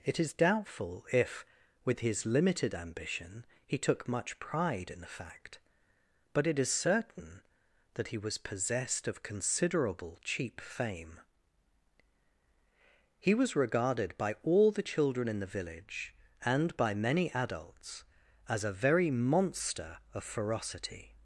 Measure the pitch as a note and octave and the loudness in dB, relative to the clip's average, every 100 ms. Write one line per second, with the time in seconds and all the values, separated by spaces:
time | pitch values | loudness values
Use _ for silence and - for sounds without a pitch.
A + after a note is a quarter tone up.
0 | - - D#3 - E3 G#3+ G3 - F#2 F#2 | -2 0 -2 4 4 4 -2 -6 -6 -6
1 | - B2+ A#2 - - _ _ _ - A#2+ | 2 4 4 -2 -14 _ _ _ -2 0
2 | A#2 G#2 A2 B2 F#3 F3 A#2 E2+ E2+ E2 | 0 0 2 4 4 2 -2 -4 -8 -10
3 | D#2+ - E2+ G#2+ - - _ C#3+ - C#3 | -8 -8 -8 -14 -16 -20 _ -2 0 0
4 | - A#2+ - - - D3+ F3 G#2 F2+ F2 | 0 -4 -4 -10 -6 0 0 -2 -6 -12
5 | E2+ - E2+ - - - _ _ _ _ | -12 -12 -12 -14 -20 -20 _ _ _ _
6 | _ _ _ D3 D#3 C#3+ B2+ - D#3+ G#3+ | _ _ _ 0 2 2 2 2 2 2
7 | A3 - D#2+ F#2 _ _ _ _ _ - | 0 -14 -14 -18 _ _ _ _ _ -6
8 | A2 A2 G#2+ - - G2 - B2 A#2+ - | -4 -4 -4 -6 -6 -4 -2 -2 -2 -2
9 | - - - G#2 - - F3 E3+ A#2 F2 | -4 -6 -8 -4 -2 2 2 4 2 0
10 | E2+ - - - B2 - - - A#2 F2 | -10 -10 -6 -4 -4 -6 -12 -4 -4 -4
11 | D#2+ E2 - _ _ _ _ _ _ _ | -10 -16 -20 _ _ _ _ _ _ _
12 | _ _ _ _ _ _ _ _ _ _ | _ _ _ _ _ _ _ _ _ _
13 | _ _ F3+ A3 B3+ D3 B2 A#2+ B2 A#2+ | _ _ 2 4 4 4 2 4 2 0
14 | F#2 - G#2 - D#3 F3+ G#3+ G#3 - - | -2 -2 -2 0 2 6 6 4 -2 2
15 | C#3+ B2 A#2 G#2 F#2 G2+ E2+ E2 - - | 2 2 -2 -2 -2 -4 -6 -10 -12 -12
16 | - - - _ A#2+ C3+ E3 - A#2 G#2 | -12 -16 -20 _ 0 2 2 2 0 2
17 | A2 E3 F3 B2+ A#2+ F2 E2 - - - | 2 2 2 0 -2 -4 -10 -16 -16 -16
18 | - - _ - - A2+ G#2 F#2+ C3 E3+ | -16 -20 _ -20 -4 -2 0 2 4 4
19 | F3 B2 B2 E3 F#3+ - - - D#2+ - | 4 2 4 4 2 -2 -6 -6 -8 -14
20 | - G#2 - - G#2 A2 - F2+ - - | -8 -8 -6 -4 -2 -2 -4 -8 -10 -12
21 | - - | -16 -20